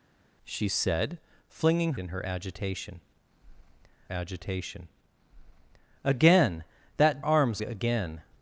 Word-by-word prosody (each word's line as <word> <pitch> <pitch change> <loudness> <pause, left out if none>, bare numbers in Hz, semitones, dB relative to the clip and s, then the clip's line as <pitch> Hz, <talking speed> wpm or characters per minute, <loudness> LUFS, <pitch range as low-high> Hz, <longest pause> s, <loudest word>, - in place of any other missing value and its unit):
she 105 - -3
said, 100 - 0 0.3
flinging 165 -1 +1
in 90 -1 -7
her 95 +1 -6
agitation 95 0 -6 1.1
agitation. 90 0 -7 1.2
"Again, 140 - +5 0.3
that 150 -2 +4
arms, 145 -9 +3
again! 110 -8 -3
100 Hz, 80 wpm, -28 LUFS, 90-145 Hz, 1.2 s, Again